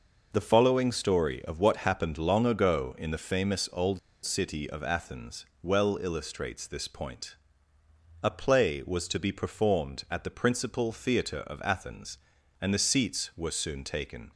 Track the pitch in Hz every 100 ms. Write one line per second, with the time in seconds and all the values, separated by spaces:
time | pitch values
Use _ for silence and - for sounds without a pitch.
0 | _ _ _ 107 - 113 127 127 127 -
1 | - 90 78 64 - 80 104 - 95 92
2 | 85 76 82 104 120 104 98 78 65 -
3 | 80 78 - 92 98 98 - - 92 95
4 | _ _ - - 87 76 73 78 69 82
5 | - 65 58 - - _ 85 98 101 98
6 | 90 80 76 - 67 55 - 71 - -
7 | 69 58 - - _ _ _ _ _ _
8 | - - 107 - - 135 98 71 65 87
9 | - 92 98 - 92 - 107 92 69 67
10 | - 85 - - 123 123 123 - 113 107
11 | - 117 - 71 - 73 - 95 - -
12 | 104 - _ _ _ _ 95 101 - 139
13 | 110 - - - 80 - 85 69 69 78
14 | 71 62 57